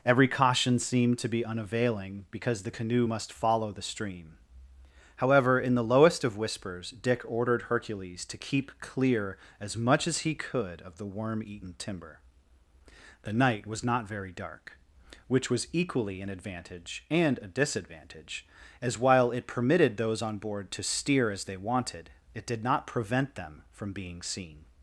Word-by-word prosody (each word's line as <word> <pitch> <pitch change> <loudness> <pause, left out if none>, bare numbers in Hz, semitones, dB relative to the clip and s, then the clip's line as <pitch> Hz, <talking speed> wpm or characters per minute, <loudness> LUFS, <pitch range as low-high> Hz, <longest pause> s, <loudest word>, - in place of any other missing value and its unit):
Every 125 +2 +7
caution 125 -2 +4
seemed 120 0 +2
to 125 - -2
be 115 +1 -1
unavailing, 110 -3 -2
because 115 -2 -3
the 115 - -7
canoe 120 +1 0
must 110 -2 -4
follow 110 -2 +1
the 100 - -14
stream; 90 -5 -8 0.8
however, 130 -1 +6
in 125 -1 +1
the 120 -2 +1
lowest 140 +8 +7
of 120 -7 -1
whispers 105 -5 -6
Dick 125 -1 0
ordered 120 +1 0
Hercules 95 -7 -4
to - - -9
keep 140 -1 -3
clear 110 -8 0 0.2
as 105 0 -7
much 140 +8 +4
as 170 +1 -1
he 155 - +1
could 95 - -5
of 90 -3 -18
the 105 - -9
worm 110 +2 -5
eaten 100 -4 -14
timber. 85 -8 -10 1.0
The - - -8
night 115 -3 +2
was 110 +2 -7
not 120 -3 0
very 100 -3 -8
dark, - - -13 0.5
which 130 +1 +2
was 120 -2 0
equally 125 - -2
an 100 - -8
advantage 90 -2 -11
and 155 -4 +3
a 105 - -13
disadvantage, 85 - -4 0.3
as - - -2
while 130 0 +6
it 120 0 -5
permitted 125 - +3
those 110 0 -1
on 110 -2 -5
board 100 -2 -8
to - - -6
steer 135 -5 +2
as 100 -2 -5
they 95 -1 -9
wanted, 115 -5 -3 0.2
it - - -12
did 115 -2 -4
not 130 - +1
prevent 125 +4 -1
them 85 -3 -13
from 105 0 -8
being 90 -2 -11
seen. 80 -6 -7
110 Hz, 165 wpm, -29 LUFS, 95-125 Hz, 1.0 s, Every